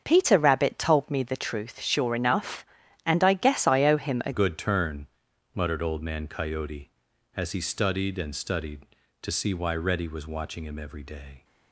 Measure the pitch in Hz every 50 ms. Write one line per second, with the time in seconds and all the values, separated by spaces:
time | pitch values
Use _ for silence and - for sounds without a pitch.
0 | _ - 320 370 - - 220 160 147 143 135 131 143 - - - - - 160 143
1 | - - 143 135 127 120 127 - - - - 107 107 117 - - - - - 147
2 | 131 120 117 120 123 123 131 - - - - - - _ _ _ _ _ _ _
3 | _ 165 165 175 190 190 196 185 - 262 269 - - 147 131 135 143 147 151 151
4 | - 143 127 120 - - - 104 101 92 80 - - 107 101 95 85 80 76 71
5 | 71 - _ _ _ _ _ _ _ _ _ 101 90 82 82 78 85 82 80 76
6 | 80 80 80 78 78 78 - - 80 78 78 78 76 73 76 71 67 _ _ _
7 | _ _ _ _ _ _ _ 101 90 85 - 92 85 - - - 107 98 92 95
8 | 98 98 95 95 80 76 71 - - - 95 85 78 76 76 69 - _ _ _
9 | _ _ _ _ - - 87 - - 104 95 85 87 85 82 82 82 95 90 82
10 | 85 80 78 78 73 78 78 78 78 - - 85 80 76 76 76 76 71 78 76
11 | 69 71 76 73 69 69 67 65 _ _ _ _ _ _